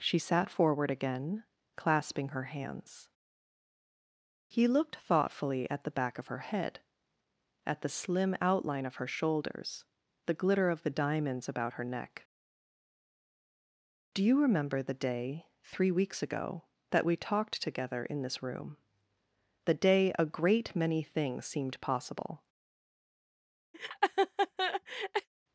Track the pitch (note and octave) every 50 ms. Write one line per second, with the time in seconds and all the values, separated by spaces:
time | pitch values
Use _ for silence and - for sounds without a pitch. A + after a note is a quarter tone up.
0 | - - - E3 - - F3 E3+ F#3+ - - - F3 D#3 D3 C#3+ D3 C#3 C3+ C3
1 | - C3 B2+ B2+ C3+ D#3 G3+ A3 - _ _ _ _ _ _ - - F3 D#3 D3+
2 | - - - D3+ C#3 C#3 C#3+ C3 C3 B2+ D3 C#3+ C3+ - C3+ C#3+ - - - -
3 | - _ _ _ _ _ _ _ _ _ _ _ _ _ _ _ _ _ _ _
4 | _ _ _ _ _ _ _ _ _ _ - A#3 A#3 A#3+ A#3+ C#4+ D#4+ _ - -
5 | - - F#3 D#3 - - - - D#3 C#3 C3+ C3 B2 - C#3+ C#3 _ - - C#3
6 | B2+ B2 - - C3 - B2 C3+ - - A3 G3 - - - - _ _ _ _
7 | _ _ _ _ _ _ _ _ _ _ _ _ _ - D3+ - - C#3+ - -
8 | - - F3 F#3 F#3+ F#3+ F#3 - F3+ F3+ F#3+ F#3+ - D3+ C#3+ C3+ C3 C3 - -
9 | C#3 B2+ - - D#3 D#3+ D#3 D3+ - - - - - - - - - _ _ _
10 | _ _ _ _ _ - E3 - F#3+ F#3+ G3 G3 F#3+ F3 E3+ D#3 _ D3+ C3+ -
11 | D3 C#3+ D3+ D#3 D3+ C#3+ B2+ B2+ - - C3 B2+ A#2 A#2 - - B2 B2 B2 B2
12 | B2 - _ - - _ _ _ _ _ _ _ _ _ _ _ _ _ _ _
13 | _ _ _ _ _ _ _ _ _ _ _ _ _ _ _ _ _ _ _ _
14 | _ _ _ G3 G3 A3 C4 C#4 D4 C4 G#3 D#3 C#3+ C#3+ C#3 C3+ C3+ - C3+ C3
15 | - B2+ B2 A#2+ A#2+ B2+ C#3+ E3 - _ _ _ _ - - - F#3 F#3+ F3 F3+
16 | G3 - - - - - - A2 - - - E3 _ _ _ _ _ _ - E3+
17 | - E3+ E3+ - - - G#3 G#3 A3 A3 - - - D#3 C#3 - B2+ B2+ B2+ B2
18 | - - C#3+ D3 C3 B2+ - - - B2+ B2 - - C#3+ D3 _ _ _ _ _
19 | _ _ _ _ _ _ _ _ _ _ _ _ _ - D#3+ D3+ - F#3+ F#3+ F#3+
20 | F#3+ F#3 - - E3 D3+ - - D#3+ F3+ G#3+ A#3 A3+ - - F3 D#3+ E3 D#3+ D#3+
21 | D3+ - _ D#3 D3+ C3+ B2 B2+ - - - D3+ C3+ C3 B2+ - - - C3 B2+
22 | - - - - - - D#3 - _ _ _ _ _ _ _ _ _ _ _ _
23 | _ _ _ _ _ _ _ _ _ _ _ _ _ _ - E4 - - - _
24 | G4+ - - - G4 - _ - G4 - _ - F#4 F4+ - F#4+ _ - B4+ B4
25 | A4 - - G#4 - _ _ _ _ _